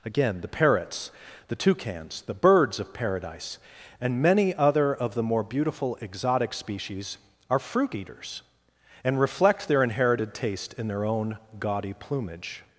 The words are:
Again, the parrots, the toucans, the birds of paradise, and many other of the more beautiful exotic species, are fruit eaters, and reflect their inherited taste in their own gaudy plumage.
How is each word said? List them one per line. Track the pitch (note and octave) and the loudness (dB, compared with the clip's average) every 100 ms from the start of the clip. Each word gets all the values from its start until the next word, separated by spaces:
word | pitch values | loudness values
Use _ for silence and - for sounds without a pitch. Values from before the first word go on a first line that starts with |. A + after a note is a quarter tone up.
Again, | - B2 B2+ F#2 | -2 0 0 -2
the | - | -8
parrots, | - D#3 G2+ E2 - - - - - - | 2 4 4 0 -10 -12 -16 -20 -20 -10
the | |
toucans, | A#2 F#3+ F#3 A#2 E2+ E2 - | 2 2 2 -2 -8 -10 -12
the | - | -10
birds | G2+ F#3 F#3+ B2+ G2+ | 4 6 6 4 -2
of | G2 | -8
paradise, | - A2+ F#2+ E2+ E2 - - - - - - | -4 -2 -2 -6 -12 -14 -14 -18 -20 -20 -6
and | B2 B2 | -4 2
many | D#3+ G3+ F#3+ | 4 4 2
other | E3 D3 D3 C#3+ | 4 2 4 0
of | C3+ A#2+ | 0 -2
the | A#2 | -2
more | A2+ A2+ | 0 0
beautiful | G2+ B2+ D#3 - C3 A#2 | 0 -2 -2 -2 -6 -6
exotic | G#2 F#2+ B2+ B2+ A#2 | -10 -4 0 2 0
species, | - - G2+ - G2 F#2+ - _ _ _ | -4 -8 -8 -6 -8 -10 -14 _ _ _
are | C3+ | -2
fruit | - A#3+ C#4 | 0 -2 -2
eaters, | G2+ F#2 - - - _ _ _ _ _ - | -4 -10 -14 -14 -14 _ _ _ _ _ -4
and | C3 C3+ | -2 2
reflect | C3+ - F#3+ G3+ - | 0 6 4 4 2
their | C#3+ | 2
inherited | B2 A2+ B2 A#2+ G#2+ | 4 2 2 2 -2
taste | - A#2 G2 - - | -4 -4 -4 -8 -8
in | A2 | -4
their | G2+ | -2
own | G#2 A2 A2 G#2+ - G#2 | 0 0 -2 -6 -14 -6
gaudy | G#2+ G2+ G2 | -4 -2 -4
plumage. | G2 - C#3 G2 E2+ - - - | -10 -6 -6 -6 -10 -12 -14 -18